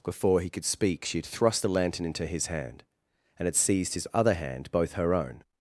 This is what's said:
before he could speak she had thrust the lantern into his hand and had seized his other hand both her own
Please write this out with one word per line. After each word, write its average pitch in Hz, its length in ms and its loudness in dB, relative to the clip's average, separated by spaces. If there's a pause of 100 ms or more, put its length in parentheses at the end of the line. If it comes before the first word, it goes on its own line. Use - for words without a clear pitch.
before 92 380 2
he 90 80 -6
could - 160 -8
speak - 400 0
she - 140 -2
had 80 60 -6
thrust - 380 2
the 107 80 0
lantern 90 360 0
into 80 220 -4
his 82 200 -4
hand 67 360 -8 (540)
and 87 100 -2
had 85 80 0
seized 95 400 2
his 85 200 -4
other 110 220 4
hand 67 360 -8
both 85 220 0
her 87 220 2
own 67 280 -4 (180)